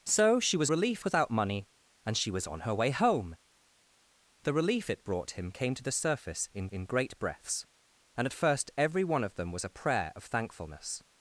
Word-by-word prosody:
So 220 +3 +7
she 230 -6 +4
was 155 -2 +3
relief 205 +8 +2
without 170 - +3
money, 100 -2 0 0.4
and 110 0 -1
she 110 - +2
was 95 -3 -2
on 80 +2 -9
her 110 - -1
way 115 +6 +3
home! 140 - +3 1.1
The 150 - +1
relief 205 +8 +2
it - - -3
brought 90 -3 -3
him 90 -2 -8
came 130 +3 -1
to 130 - -9
the 135 - -3
surface 150 +1 0
in 95 -1 -6
in 95 -1 -7
great 130 +6 -1
breaths, - - -3 0.5
and 120 - 0
at 135 - -2
first 145 -5 +2
every 160 +6 +3
one 155 - +1
of 100 - -6
them 85 -1 -5
was 90 0 -4
a - - -6
prayer - - 0
of - - -15
thankfulness. 85 -10 -5
125 Hz, 205 wpm, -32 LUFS, 100-160 Hz, 1.1 s, So